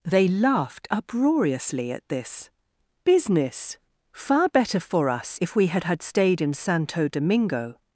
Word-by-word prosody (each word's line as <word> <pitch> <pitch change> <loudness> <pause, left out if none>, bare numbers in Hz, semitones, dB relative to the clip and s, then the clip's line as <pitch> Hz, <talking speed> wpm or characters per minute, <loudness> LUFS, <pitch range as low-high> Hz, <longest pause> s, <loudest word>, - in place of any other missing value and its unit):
They 190 +2 +4
laughed 235 +8 0
uproariously 205 - -1
at 125 - -10
this. 130 -6 -7 0.5
"Business! 285 - +1 0.3
Far 310 +7 +1
better 240 - +2
for 165 -5 0
us 120 -2 -4
if 180 +5 -3
we 200 -3 +5
had 180 0 -2
had 175 -2 -2
stayed 185 -4 +1
in 145 -1 -1
Santo 160 0 -1
Domingo 145 - -1
180 Hz, 135 wpm, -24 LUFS, 145-220 Hz, 0.5 s, we